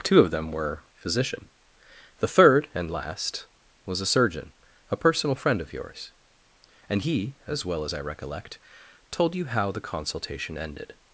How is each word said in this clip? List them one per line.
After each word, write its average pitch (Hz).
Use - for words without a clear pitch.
Two 196
of 92
them 80
were 78
physician. -
The 110
third, 147
and 87
last, -
was 92
a 98
surgeon, 98
a -
personal 156
friend 120
of -
yours; -
and 101
he, 135
as -
well 85
as 76
I 76
recollect, 73
told 175
you 180
how 107
the 90
consultation 78
ended?" 76